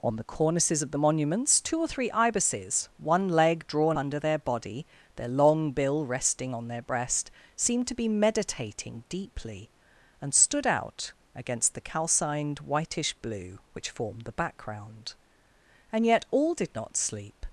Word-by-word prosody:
On 120 -2 -1
the 110 - -8
cornices 160 +4 +2
of 150 - -5
the 140 - -5
monuments 155 - +4
two 325 0 -3
or 325 - -1
three 255 -6 -3
ibises, 205 - +1
one 175 +5 +1
leg 160 -1 +3
drawn 155 0 +1
under 140 +2 -3
their 155 0 0
body, 120 +1 -6 0.3
their - - -8
long 150 +3 +4
bill 145 +3 -1
resting 125 0 -1
on 115 0 -8
their 120 0 -8
breast, 125 0 -1 0.2
seemed 245 +1 +1
to 260 - -4
be 230 -1 -2
meditating 210 - -2
deeply, 115 - -11 0.5
and 140 0 -6
stood 290 0 +7
out - - -2 0.2
against - - 0
the - - -11
calcined, 150 -2 0
whitish 150 +2 -3
blue 95 -4 -10
which - - -8
formed 115 0 -9
the 115 - -12
background. 110 -9 -8 0.8
And 220 +1 +1
yet 230 -1 +4
all 310 +6 +2
did 195 - -5
not 110 0 -7
sleep. 105 -1 -3
150 Hz, 160 wpm, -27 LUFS, 120-180 Hz, 0.8 s, stood